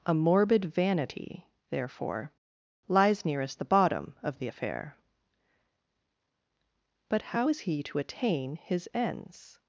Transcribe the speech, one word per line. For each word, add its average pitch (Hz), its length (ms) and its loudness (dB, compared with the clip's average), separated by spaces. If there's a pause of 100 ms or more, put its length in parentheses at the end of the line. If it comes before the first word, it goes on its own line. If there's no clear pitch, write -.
A 165 120 0
morbid 190 500 4
vanity, 175 800 -2 (240)
therefore, 127 640 -6 (560)
lies 196 360 4
nearest 139 360 -2
the 143 60 -4
bottom 165 580 2
of 143 160 -4
the 127 80 -4
affair. 110 500 -6 (2250)
But - 240 -4
how 247 160 0
is 311 140 0
he 151 240 -2
to - 140 -4
attain 143 600 -2
his - 340 -4
ends? - 760 -8